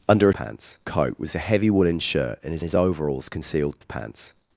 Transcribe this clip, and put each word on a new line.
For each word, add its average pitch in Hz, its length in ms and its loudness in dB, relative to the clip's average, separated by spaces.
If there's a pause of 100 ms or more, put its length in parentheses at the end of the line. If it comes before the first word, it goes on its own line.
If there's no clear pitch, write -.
Under 101 200 8
a 95 40 4
pants - 500 -10
coat - 360 -2
was - 160 -8
a 80 100 -4
heavy 107 240 2
woolen 90 300 4
shirt 65 440 -2
and 78 100 -6
his 80 120 -6
his 82 120 -4
overalls 78 540 0
concealed 76 520 -4
of - 100 -20
pants. - 460 -12 (220)